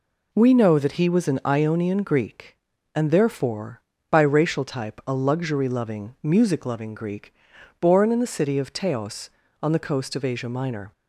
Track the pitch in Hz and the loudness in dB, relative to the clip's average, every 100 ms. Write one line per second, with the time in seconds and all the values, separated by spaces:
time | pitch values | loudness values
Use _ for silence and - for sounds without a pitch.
0 | _ _ _ - 247 254 202 151 139 - | _ _ _ 4 6 6 6 4 0 0
1 | 175 175 170 135 131 143 151 165 175 190 | 0 2 0 -2 0 0 2 0 0 -2
2 | 196 147 101 - - _ _ _ _ 151 | 0 -2 -2 -10 -20 _ _ _ _ -4
3 | 156 170 226 - 127 107 107 120 _ _ | 2 4 2 0 -4 -4 -12 -16 _ _
4 | _ 160 147 151 165 - 131 127 107 - | _ 4 4 4 2 -2 -6 -8 -10 -10
5 | - 135 135 160 165 143 131 123 110 107 | -6 -2 0 -2 -2 -2 -2 -4 -6 -8
6 | 104 - 151 185 233 156 127 113 110 110 | -10 -8 0 2 2 0 -4 -8 -10 -10
7 | 110 104 - _ _ - - _ 170 185 | -10 -10 -14 _ _ -20 -20 _ 4 4
8 | 214 233 247 - 143 139 135 - 190 127 | 4 0 -4 -2 -2 -2 -4 -6 -4 -4
9 | 107 - - _ _ _ 151 160 - 139 | -6 -12 -18 _ _ _ -2 -2 -2 -4
10 | 131 139 131 120 120 123 131 113 101 _ | -4 -6 -4 -6 -6 -6 -6 -6 -12 _